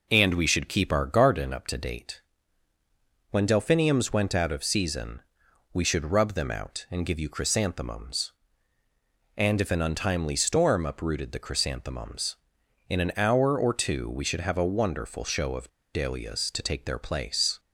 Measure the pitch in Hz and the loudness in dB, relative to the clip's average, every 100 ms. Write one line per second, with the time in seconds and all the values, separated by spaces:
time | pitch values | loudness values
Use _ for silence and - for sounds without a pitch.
0 | _ 110 98 87 80 87 73 107 90 76 | _ 6 6 6 2 2 0 0 2 2
1 | 69 110 135 85 65 65 - 64 64 60 | 2 6 6 4 -2 -6 -6 -6 -6 -8
2 | - - _ _ _ _ _ _ _ _ | -12 -18 _ _ _ _ _ _ _ _
3 | _ _ _ 104 101 110 - 165 156 135 | _ _ _ 0 4 2 4 4 4 2
4 | 110 107 101 92 82 71 - 107 85 64 | 2 0 2 0 0 -2 -2 0 -2 -4
5 | 57 60 _ _ _ _ _ 90 85 85 | -8 -12 _ _ _ _ _ -2 0 0
6 | 73 101 107 95 67 53 - - - 90 | 2 2 2 0 -2 -4 -8 -14 -8 -4
7 | 85 78 76 - 73 110 98 - 60 55 | -2 -4 -4 -4 -2 0 0 -4 -8 -10
8 | 55 - - _ _ _ _ _ _ _ | -8 -6 -6 _ _ _ _ _ _ _
9 | _ _ _ - 104 107 98 87 82 80 | _ _ _ 0 2 2 2 2 2 0
10 | 101 90 80 69 - 160 170 101 76 - | 0 0 0 0 2 4 4 2 0 -2
11 | 80 73 69 - - 76 - 65 69 64 | -2 -2 -4 -8 -4 -2 -2 -4 -8 -10
12 | 57 - - - _ _ _ _ _ 92 | -12 -8 -8 -8 _ _ _ _ _ 0
13 | 87 - 104 127 135 143 123 120 - 69 | 0 0 2 4 2 2 0 0 -2 -2
14 | 58 64 69 82 90 90 90 101 104 69 | -4 -4 -4 -2 -2 0 0 2 -2 -2
15 | - - - - 69 64 - _ _ - | -8 -8 -4 -2 -2 -4 -8 _ _ -4
16 | 67 64 55 - - - - 69 - 62 | -2 -4 -6 -6 -6 -4 -4 -4 -4 -6
17 | - 76 55 - - - _ | -4 -6 -4 -2 -2 -4 _